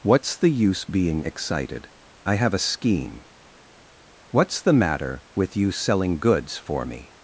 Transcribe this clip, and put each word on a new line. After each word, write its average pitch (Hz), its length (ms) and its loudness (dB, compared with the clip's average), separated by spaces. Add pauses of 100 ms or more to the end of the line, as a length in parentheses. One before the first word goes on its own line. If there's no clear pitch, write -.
"What's 117 320 2
the 175 140 2
use 110 340 2
being 82 420 0
excited? - 640 -8 (360)
I 101 100 2
have 110 180 0
a 92 60 0
scheme. 65 680 -2 (1040)
What's - 300 0
the 180 120 4
matter 76 500 0 (120)
with 95 200 -2
you 101 160 2
selling 92 480 0
goods 82 380 0
for 69 280 -6
me?" 62 400 -12